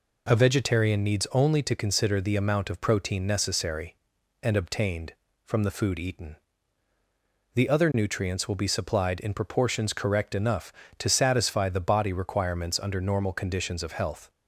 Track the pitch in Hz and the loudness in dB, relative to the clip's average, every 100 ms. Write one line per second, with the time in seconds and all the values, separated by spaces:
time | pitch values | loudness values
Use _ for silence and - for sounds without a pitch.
0 | _ _ - 113 127 135 - 117 110 104 | _ _ 2 6 6 4 2 2 4 2
1 | 101 104 - 127 143 151 131 120 104 - | 2 0 0 2 4 2 0 -2 0 0
2 | 107 101 98 101 101 104 95 - - 107 | 2 0 0 0 2 0 -2 -4 2 0
3 | - 98 95 104 - 90 87 78 85 _ | 0 -4 -2 -2 -2 -2 -4 -6 -8 _
4 | _ _ _ _ 120 104 87 - 104 82 | _ _ _ _ 0 0 0 -2 -2 -2
5 | 82 - _ _ _ 113 101 - 104 80 | -8 -14 _ _ _ 0 0 0 -2 -2
6 | 90 - 82 78 _ _ _ _ _ _ | -6 -8 -14 -14 _ _ _ _ _ _
7 | _ _ _ _ _ 120 127 151 170 123 | _ _ _ _ _ 0 2 2 2 2
8 | 104 - 95 92 - 98 101 - 92 107 | 0 -2 -4 -4 -4 -2 -2 -2 0 0
9 | 92 92 110 - 104 - 123 - 107 - | 0 -2 -4 -6 -4 0 0 0 -4 -2
10 | 104 104 - 98 110 95 - - - - | 0 0 0 -2 0 -2 -6 -20 -20 -6
11 | 110 - 135 123 - 107 98 92 87 104 | 0 2 4 2 0 0 0 0 2 2
12 | 104 90 92 101 90 87 85 - 101 98 | 2 -2 -2 -2 -2 -2 -4 -4 -4 -2
13 | 92 101 98 - 98 92 - 87 85 - | 0 0 0 -2 -4 -4 -4 -6 -6 -4
14 | 90 73 - _ | -4 -6 -18 _